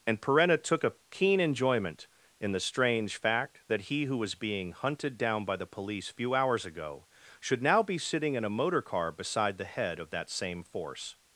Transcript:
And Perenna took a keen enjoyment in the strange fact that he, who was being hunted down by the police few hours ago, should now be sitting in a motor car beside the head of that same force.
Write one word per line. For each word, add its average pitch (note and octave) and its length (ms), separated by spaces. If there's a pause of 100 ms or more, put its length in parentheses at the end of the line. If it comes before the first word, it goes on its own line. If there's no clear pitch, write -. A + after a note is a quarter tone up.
And A2 160
Perenna D#3 400
took - 220
a A#2+ 100 (160)
keen G3 300
enjoyment B2+ 680 (320)
in G#2 140
the F#2 60
strange A#2 580
fact A#2 500
that G#2+ 140
he, C#3+ 240
who C3+ 120
was G#2+ 160
being G2 380
hunted C#3 460
down A2 280
by F#2+ 100
the F2+ 120
police G2+ 420
few B2 240
hours C3 320
ago, D#2 400 (340)
should B2 220
now F3 220
be G3 140
sitting D3+ 360
in A#2 100
a G#2 60
motor C#3 320
car E2+ 300
beside G2+ 460
the F#2+ 80
head F2+ 340
of D#2+ 100
that E2+ 200
same F2 340
force. - 540 (180)